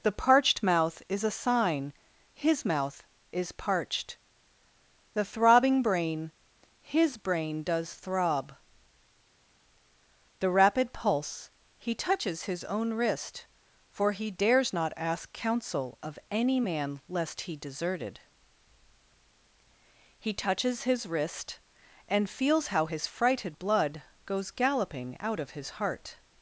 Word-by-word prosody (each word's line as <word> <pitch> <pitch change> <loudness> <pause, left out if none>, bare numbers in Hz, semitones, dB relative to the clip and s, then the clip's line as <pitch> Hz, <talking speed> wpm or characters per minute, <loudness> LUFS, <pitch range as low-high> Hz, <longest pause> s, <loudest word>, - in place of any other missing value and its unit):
The 215 - +4
parched 265 +3 +6
mouth 165 -3 +2
is 200 +2 -2
a 220 - +3
sign 185 - 0 0.4
his 305 -1 +1
mouth 140 -3 -1 0.3
is 180 -1 -3
parched; - - -2 1.0
the 210 -1 0
throbbing 245 +5 +6
brain 160 -6 -1 0.5
his 300 -3 +2
brain 160 -6 -2
does 165 0 -2
throb; 180 -7 -1 1.8
the 190 - +2
rapid 205 +7 +5
pulse 170 -10 -2 0.3
he 235 - -3
touches 230 - -1
his 180 -3 -4
own 225 +3 -2
wrist 235 +1 -2 0.4
(for 205 0 +1
he 215 +1 -5
dares 235 +7 +4
not 165 -3 -1
ask 165 +1 -4
counsel 225 - -3
of 155 -1 -9
any 250 +5 +2
man 145 - -2
lest 170 -3 -3
he 170 -5 -7
deserted), 150 +6 -6 2.0
he 220 -2 -3
touches 235 +6 -1
his 250 -4 +1
wrist, 165 -2 -4 0.5
and 205 -1 +1
feels 300 +3 +2
how 160 -5 +2
his 160 -1 -3
frighted 235 - 0
blood 160 -7 0 0.2
goes 195 -1 -4
galloping 185 - -1
out 220 -4 -2
of 140 - -6
his 140 -3 -9
heart. - - -4
195 Hz, 120 wpm, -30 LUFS, 160-235 Hz, 2.0 s, parched